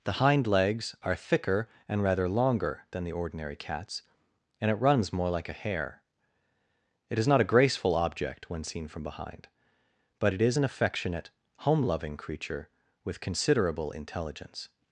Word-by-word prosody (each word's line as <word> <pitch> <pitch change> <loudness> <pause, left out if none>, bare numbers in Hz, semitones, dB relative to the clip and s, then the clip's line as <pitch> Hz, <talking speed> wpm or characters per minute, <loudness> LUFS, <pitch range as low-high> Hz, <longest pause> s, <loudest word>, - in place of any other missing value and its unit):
The 100 - -2
hind 135 +3 +5
legs 105 +2 +2
are - - 0
thicker 105 +4 0 0.2
and 105 0 -1
rather 95 -2 +2
longer 120 +3 +1
than 90 - -5
the 85 - -5
ordinary 80 -4 -6
cat's, - - -7 0.6
and 110 0 +2
it - - +2
runs 120 - +4
more 90 -1 0
like 85 -1 -3
a - - -7
hare. - - -5 1.1
It 115 - -1
is 110 - +2
not 140 -1 +7
a - - +4
graceful 125 -2 +5
object 85 -1 -2
when 85 -3 -6
seen 80 0 -7
from 80 0 -11
behind, 75 -1 -11 0.7
but 100 -2 +3
it 95 - -4
is 120 +3 +4
an 145 - +3
affectionate, 90 - -1 0.3
home 150 +1 +3
loving 80 - -2
creature 75 -2 -8 0.3
with - - -7
considerable - - +1
intelligence. 75 0 -9
95 Hz, 160 wpm, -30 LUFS, 85-115 Hz, 1.1 s, not